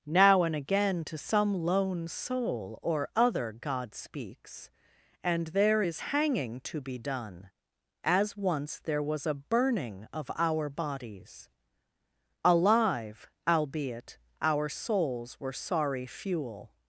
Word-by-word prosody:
Now 190 Hz, +4 st, +8 dB
and 165 Hz, -2 st, 0 dB
again 190 Hz, +4 st, +1 dB
to 155 Hz, -, -7 dB
some 205 Hz, +1 st, +1 dB
lone 180 Hz, -1 st, +1 dB
soul 160 Hz, -, -3 dB
or 155 Hz, -4 st, -1 dB
other 225 Hz, -, +3 dB
God 125 Hz, -1 st, -5 dB
speaks, -, -, -10 dB, 0.5 s
and 170 Hz, -2 st, +1 dB
there 210 Hz, +5 st, +4 dB
is 170 Hz, -4 st, -1 dB
hanging 250 Hz, -, 0 dB
to 155 Hz, -, -5 dB
be 130 Hz, -2 st, -7 dB
done, 110 Hz, -8 st, -6 dB, 0.5 s
As 200 Hz, +4 st, +3 dB
once 165 Hz, -7 st, -2 dB
there 150 Hz, -2 st, -1 dB
was 150 Hz, 0 st, -2 dB
a 155 Hz, -, +1 dB
burning 145 Hz, -, 0 dB
of 155 Hz, -4 st, -6 dB
our 160 Hz, -2 st, +1 dB
bodies 135 Hz, -8 st, -7 dB, 0.9 s
Alive, 175 Hz, -, +4 dB, 0.2 s
albeit 150 Hz, -, -1 dB, 0.2 s
our 150 Hz, 0 st, +2 dB
souls 140 Hz, -, -2 dB
were 135 Hz, -1 st, -5 dB
sorry 145 Hz, -6 st, -1 dB
fuel. 130 Hz, -, -6 dB
155 Hz, 120 wpm, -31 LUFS, 130-190 Hz, 0.9 s, Now